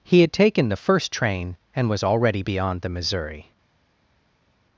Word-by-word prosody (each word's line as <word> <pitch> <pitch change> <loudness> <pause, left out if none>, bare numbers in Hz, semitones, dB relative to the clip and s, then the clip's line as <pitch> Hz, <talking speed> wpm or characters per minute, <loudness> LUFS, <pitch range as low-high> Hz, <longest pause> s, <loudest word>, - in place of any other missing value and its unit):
He 180 -1 +6
had 165 -2 +3
taken 195 - +4
the 100 - -1
first 185 - +1
train 90 -6 -3 0.2
and 125 -3 0
was 105 -2 -2
already 115 -2 +1
beyond 95 -2 -4
the 95 - -6
Missouri. 80 -3 -5
100 Hz, 150 wpm, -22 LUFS, 90-130 Hz, 0.2 s, He